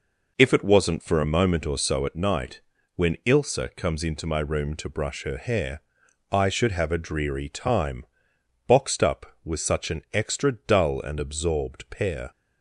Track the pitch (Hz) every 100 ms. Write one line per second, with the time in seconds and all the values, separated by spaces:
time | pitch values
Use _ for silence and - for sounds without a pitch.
0 | _ _ _ - 131 151 98 101 - 80
1 | - 80 76 80 95 85 78 69 - 69
2 | 69 80 98 82 62 - _ _ _ -
3 | 87 - 120 143 139 - 62 - 90 80
4 | 82 78 82 78 73 76 73 76 73 78
5 | 71 - 76 69 - 113 67 69 _ _
6 | _ _ _ 98 98 - 120 87 80 85
7 | 80 78 73 69 71 - 127 113 73 64
8 | - _ _ _ _ _ - 131 - -
9 | 90 67 - _ 76 80 - 82 - 80
10 | _ 104 107 - 143 120 - 104 78 67
11 | - 73 69 73 85 78 67 - - -
12 | 104 69 62 _ _ _